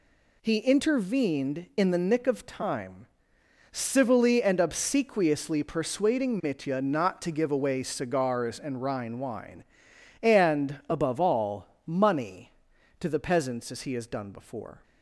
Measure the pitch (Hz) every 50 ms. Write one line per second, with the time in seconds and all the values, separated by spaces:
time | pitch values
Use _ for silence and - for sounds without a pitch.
0 | _ _ _ _ _ _ _ _ _ 226 220 214 220 254 269 285 - 320 302 254
1 | 190 180 240 277 254 185 156 143 135 135 147 170 175 - _ - 196 185 175 175
2 | 175 185 233 247 247 262 226 - - - - - - 190 151 113 95 95 92 92
3 | - _ _ _ _ _ _ _ _ _ _ _ _ _ - - - - - 269
4 | 269 214 254 247 240 240 240 240 - 196 185 175 175 156 - - - - - 285
5 | 262 - - 208 185 156 147 143 - - 160 147 147 - - 165 156 - - -
6 | 196 214 247 262 269 254 233 190 - 147 135 - - 143 131 131 135 139 143 156
7 | 170 190 190 - - 175 156 147 160 139 147 139 139 139 131 131 127 - - -
8 | 143 120 139 135 131 127 123 123 120 117 110 - - 151 131 123 127 135 135 131
9 | 120 113 117 123 135 131 110 95 - - 87 87 - _ _ _ _ _ - -
10 | - - _ _ - 226 220 196 180 160 151 147 143 135 143 139 _ - 165 139
11 | 151 131 123 135 175 180 143 117 107 101 104 - - _ _ _ _ - 165 185
12 | 208 214 180 143 117 98 92 90 - _ _ _ _ _ _ _ _ _ _ _
13 | - 160 143 147 - 156 180 170 139 127 120 117 - - 127 - - 143 127 120
14 | 113 - - 117 104 101 95 - - - - 110 - - - - _ _ _ _